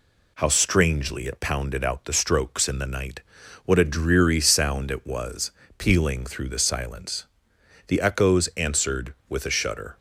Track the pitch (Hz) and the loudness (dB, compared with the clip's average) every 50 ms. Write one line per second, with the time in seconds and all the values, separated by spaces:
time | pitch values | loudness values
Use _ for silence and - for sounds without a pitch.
0 | _ _ _ _ _ _ _ - - 73 - - - - - 98 87 82 78 73 | _ _ _ _ _ _ _ -2 0 0 2 2 0 2 4 4 4 4 2 -2
1 | 69 - 64 64 64 62 - _ - - 78 69 69 69 69 65 65 65 64 - | -4 -6 -6 -8 -8 -8 -8 _ -4 -4 -2 -2 -2 -4 -4 -2 -2 -4 -4 -6
2 | _ - - - - - 85 73 65 64 _ - - - 69 65 67 65 65 65 | _ -4 -2 -2 0 2 0 0 0 -2 _ -4 -2 -2 -2 -4 -4 -6 -6 -6
3 | 67 65 62 - _ _ _ - - - - - _ - 95 87 87 76 73 85 | -8 -10 -10 -14 _ _ _ -20 -20 -20 -20 -12 _ 4 4 4 4 2 0 -2
4 | 80 82 87 92 90 85 82 78 73 - - - 76 71 69 67 67 67 67 65 | 2 4 6 6 6 6 4 2 2 2 2 2 0 -2 -2 -4 -4 -6 -6 -8
5 | _ - 65 60 60 60 - - - - _ _ - _ - _ - 104 92 87 | _ -8 -6 -6 -6 -8 -8 -8 -8 -10 _ _ -20 _ -16 _ 2 4 4 4
6 | 78 73 65 62 64 - - - - 65 64 65 - - 64 62 62 58 58 - | 4 2 -2 -4 -8 -10 -8 -8 -8 -6 -2 -2 -2 -2 -2 -4 -6 -10 -12 -14
7 | 92 - - - - _ _ _ _ _ _ _ _ _ - - _ - 90 - | -10 -10 -10 -10 -10 _ _ _ _ _ _ _ _ _ -20 -20 _ -2 0 2
8 | 95 101 98 - 104 95 92 90 85 - _ - 82 73 71 - - - 67 65 | 2 0 2 4 4 6 6 4 2 0 _ -4 -2 0 0 0 -2 -2 -4 -6
9 | 62 64 - _ _ _ 73 67 - 69 - - - 60 53 55 50 - - _ | -6 -10 -14 _ _ _ -8 -6 -4 -4 -4 -2 -4 -4 -6 -8 -12 -16 -16 _